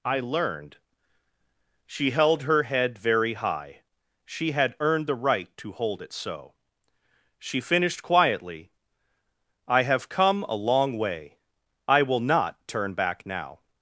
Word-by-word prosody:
I 135 - 0
learned." 120 - -4 1.1
She 140 -2 -1
held 155 +2 +3
her 150 +1 +3
head 125 -4 -1
very 115 +2 +1
high. - - -6 0.4
She 160 -1 -4
had 145 -1 +1
earned 155 +1 +1
the 140 -5 -2
right 130 -9 0
to - - -12
hold - - -4
it - - -14
so. - - -9 0.8
She 130 - -4
finished 175 +5 +1
quietly, 90 - +2 1.0
"I 125 +1 +5
have 130 -3 0
come 195 +2 +3
a 110 - -5
long 120 +3 +1
way. 80 -8 -5 0.5
I 140 +1 +7
will 130 -2 0
not 150 +8 0
turn 100 -1 -4
back - - -3
now." - - -8
135 Hz, 140 wpm, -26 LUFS, 115-155 Hz, 1.1 s, I